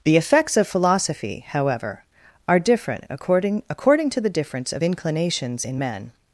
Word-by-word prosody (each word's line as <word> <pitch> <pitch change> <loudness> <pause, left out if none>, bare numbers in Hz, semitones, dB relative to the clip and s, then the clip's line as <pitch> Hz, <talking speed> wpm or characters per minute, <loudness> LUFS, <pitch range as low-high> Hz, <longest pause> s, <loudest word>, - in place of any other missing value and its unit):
The 155 +1 +6
effects 285 - +3
of 210 - +4
philosophy, 180 - 0
however. 130 -8 -3 0.4
are 175 - +6
different 225 +6 0
according 185 +9 0
according 290 +3 +3
to 255 - -2
the 220 -3 -1
difference 140 -6 -4
of - - -5
inclinations 165 -7 -2
in 130 +1 -6
men. 120 -5 -6
165 Hz, 150 wpm, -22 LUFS, 130-195 Hz, 0.4 s, The